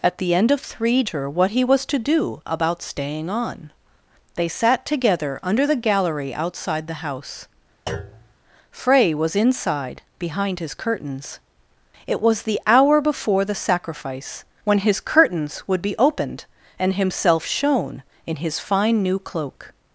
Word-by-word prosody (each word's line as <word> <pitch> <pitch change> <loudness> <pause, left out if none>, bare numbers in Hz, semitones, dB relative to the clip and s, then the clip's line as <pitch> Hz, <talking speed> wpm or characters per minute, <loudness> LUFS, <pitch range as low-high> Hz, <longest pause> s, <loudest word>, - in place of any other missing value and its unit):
At 180 - +2
the 180 -2 0
end 195 +7 +4
of 285 -1 +3
three 240 -1 0
her 140 -5 -4
what 180 +6 +2
he 255 +2 +2
was 265 +1 +3
to 280 - 0
do 290 - 0
about 165 +1 -1
staying 150 +4 -5
on. 205 -8 -5 0.6
They 170 -1 -1
sat 235 +8 +2
together 180 - 0
under 215 +10 +1
the 295 -3 +1
gallery 175 - 0
outside 160 -1 -4
the 165 -2 -8
house. 140 -4 -8 1.2
Frey 255 -10 +4
was 160 +1 -1
inside 200 - 0 0.2
behind 185 +2 -3
his 160 -3 -7
curtains. 145 -12 -5 0.7
It - - -2
was 225 -1 +2
the 215 -2 -1
hour 275 +6 +7
before 215 -10 +1
the 210 +1 -3
sacrifice, 155 -8 -4 0.2
when 205 -1 +4
his 200 -1 +2
curtains 170 - +3
would 185 -2 +1
be 205 +2 -3
opened, 280 +6 +1 0.3
and 185 +1 0
himself 180 -4 +2
shown 275 - 0 0.2
in 160 -1 -5
his 165 -2 -2
fine 210 +3 +2
new 190 0 0
cloak. 160 -7 -8
190 Hz, 150 wpm, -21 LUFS, 160-230 Hz, 1.2 s, hour